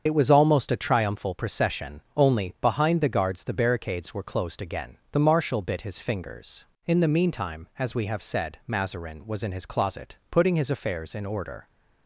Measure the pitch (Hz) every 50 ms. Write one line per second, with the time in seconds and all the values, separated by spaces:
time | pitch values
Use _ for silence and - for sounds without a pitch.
0 | _ 156 156 156 131 110 147 143 151 156 151 139 - - 127 - - - 135 117
1 | 110 101 104 - - 98 87 - - 107 - - 127 98 - - 82 69 73 73
2 | _ _ _ 151 143 139 127 110 98 90 - _ - 120 107 139 151 160 170 165
3 | 151 127 107 110 95 95 92 - - - 107 87 117 120 123 117 - 107 92 87
4 | 85 - - 104 92 - - 117 92 85 - - 101 82 - 82 67 60 60 _
5 | _ _ - 147 147 156 160 165 - - 135 110 90 - 98 87 - 107 90 -
6 | - - 113 95 82 - 57 58 - - - - - _ _ _ _ - 170 175
7 | 170 156 147 165 180 180 - - 98 85 80 78 87 _ _ - 131 120 - 123
8 | 107 98 113 101 - - - 110 85 78 - - _ - 113 101 95 95 - 87
9 | 85 80 78 78 73 107 107 101 110 101 92 92 - - - 117 101 98 - -
10 | - _ - _ _ _ - 170 175 190 180 160 139 127 135 - - 110 90 82
11 | 80 - - 110 101 98 107 101 85 71 62 55 - _ _ _ _ _ _ _
12 | _